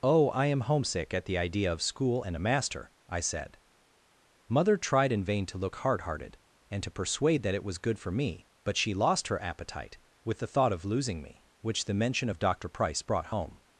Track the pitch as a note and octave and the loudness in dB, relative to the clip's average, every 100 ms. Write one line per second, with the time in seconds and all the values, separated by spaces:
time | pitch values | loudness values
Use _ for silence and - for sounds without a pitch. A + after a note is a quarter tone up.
0 | C3 D#3+ C#3+ B2+ C#3+ C#3 A#2 D3+ A#2+ F2+ | 6 6 6 4 2 2 2 2 2 -2
1 | D#2 F#2 - F2+ F2 G2 F#2+ E2 - - | -2 -4 0 0 2 2 0 0 -4 0
2 | C3 B2 G#2+ E2+ G2 C#3 - C#2+ - _ | 0 0 -2 -2 2 0 0 -8 -12 _
3 | - F2 - D#2 - - _ _ _ _ | -6 -4 -4 -6 -8 -16 _ _ _ _
4 | _ _ _ _ _ B2 F#3 G#3 - C3+ | _ _ _ _ _ 2 4 2 4 4
5 | C3+ G#2+ F#2+ G#2 F#2+ F#2+ F#2+ - C3+ G#2 | 4 2 2 0 -2 -4 -4 -2 0 0
6 | E2+ D2+ - - _ _ _ G2+ - - | -2 -8 -8 -16 _ _ _ -8 -6 -6
7 | F#2 - D3 D3+ G#2 F#2+ G2+ F2 A#2 G#2+ | -4 0 2 2 0 -2 -4 -4 -2 -2
8 | F2+ G2+ C#3 D#2 _ _ - - A2+ F#2+ | -2 -2 -2 -6 _ _ -4 -2 -2 2
9 | B2+ F#3 - F#2 F#2 - - D2 G#1 - | 2 2 -2 -4 -4 -8 -10 -10 -12 -16
10 | _ _ A2+ A2 A2+ C#3 B2+ F2+ G2 A#2+ | _ _ -6 -4 -2 2 2 0 -2 -2
11 | B2 E2 C#2+ - _ _ A2 A2 - G2+ | -2 -6 -10 -18 _ _ -6 -4 0 0
12 | A#2 C3 C3 F#2 G2+ F2+ F2+ - F#2+ D2+ | 2 0 -2 0 0 0 -6 -2 -2 -2
13 | - G2 - G#2+ E2 - _ | -2 -2 0 -4 -4 -10 _